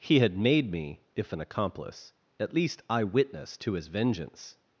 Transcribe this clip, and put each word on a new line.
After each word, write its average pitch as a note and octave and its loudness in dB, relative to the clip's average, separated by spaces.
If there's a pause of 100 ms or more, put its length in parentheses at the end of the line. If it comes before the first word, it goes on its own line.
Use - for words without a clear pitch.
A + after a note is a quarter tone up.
He D#3 4
had A2 4
made B2 2
me, D#2 -6 (140)
if - -4
an E2+ -6
accomplice, - -6 (260)
at - -4
least E3 0
eyewitness A2 0
to - -4
his E2+ -4
vengeance! F#2+ -4 (220)